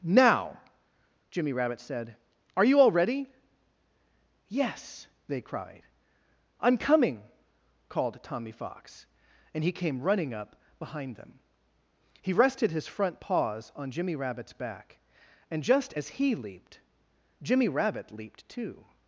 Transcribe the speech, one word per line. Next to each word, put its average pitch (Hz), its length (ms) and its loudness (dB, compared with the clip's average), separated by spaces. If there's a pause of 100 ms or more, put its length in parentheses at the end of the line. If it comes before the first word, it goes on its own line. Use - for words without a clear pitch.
"Now!" 170 600 4 (680)
Jimmy 151 240 -2
Rabbit 123 260 -2
said, 117 360 -8 (420)
"are 190 80 6
you 277 140 8
all 254 120 8
ready?" 233 360 2 (1200)
"Yes," - 600 -6 (200)
they 135 140 -4
cried. 90 420 -10 (760)
"I'm 247 180 4
coming!" 208 460 2 (640)
called 127 340 -4
Tommy 117 280 -8
Fox. - 540 -14 (480)
And 156 100 -2
he 170 80 2
came 151 300 -4
running 165 320 0
up 107 220 -10 (240)
behind 135 380 -8
them. - 220 -20 (840)
He 185 120 -2
rested 226 380 4
his 160 160 -4
front 190 320 -2
paws 113 560 -2
on 139 160 -8
Jimmy 170 240 -4
Rabbit's 127 380 -6
back. 107 460 -10 (500)
And 156 140 -4
just 247 300 2
as 147 160 -4
he 269 260 -2
leaped, 101 460 -12 (600)
Jimmy 233 280 2
Rabbit 139 420 -2
leaped 107 380 -14
too. 180 360 -10 (220)